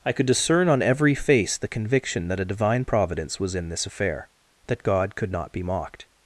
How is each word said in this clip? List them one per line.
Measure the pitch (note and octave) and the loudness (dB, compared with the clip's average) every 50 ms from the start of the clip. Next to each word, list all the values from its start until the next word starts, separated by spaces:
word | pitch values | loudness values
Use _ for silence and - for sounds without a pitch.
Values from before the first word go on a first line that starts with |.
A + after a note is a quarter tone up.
| _ | _
I | C3+ | -2
could | A#2+ - C3+ | 0 2 2
discern | B2+ B2 - - - D#3+ F3 F3+ | 2 2 2 4 2 2 4 6
on | F3 C#3+ B2+ | 4 4 4
every | F#2 A2+ - D3 D3 C#3+ C#3+ | 4 2 2 4 4 2 2
face | - - - C#3+ A#2+ F2+ - - | 2 4 4 4 4 4 0 -4
the | - - | -6 -6
conviction | - - A#2 A2 G#2+ C3+ C3 - - - - E2+ | -6 -6 -6 -2 0 0 0 0 -2 -4 -4 -2
that | F2 F#2 F#2 | -2 -2 -2
a | F#2+ | -2
divine | F#2 G2+ G#2 A2 G#2 A#2 B2+ B2+ | -4 -2 0 2 2 2 0 0
providence | - - G#2+ F#2+ F2 F2 D#2+ D#2+ D#2 - - | 0 2 2 2 2 -2 -6 -6 -6 -4 -4
was | G2 F#2 F#2 | -4 -2 -2
in | F2+ E2+ E2 | -4 -4 -4
this | E2+ - - | -6 -6 -6
affair, | - - - G2+ F#2 D2+ - - _ _ _ _ _ _ _ _ | -8 -4 -2 -2 -2 -2 -4 -8 _ _ _ _ _ _ _ _
that | - B2 - - | -6 -6 -2 0
God | A2 G2 F#2 F#2+ G2+ - | 0 2 2 0 -2 -2
could | - A2+ F#2+ | -6 -6 -4
not | F2+ F2 D2+ - | -4 -6 -6 -6
be | - - F2+ | -8 -6 -4
mocked. | F2 F#2 F2 D#2 - - - - _ _ _ _ | -4 -4 -4 -4 -8 -12 -20 -20 _ _ _ _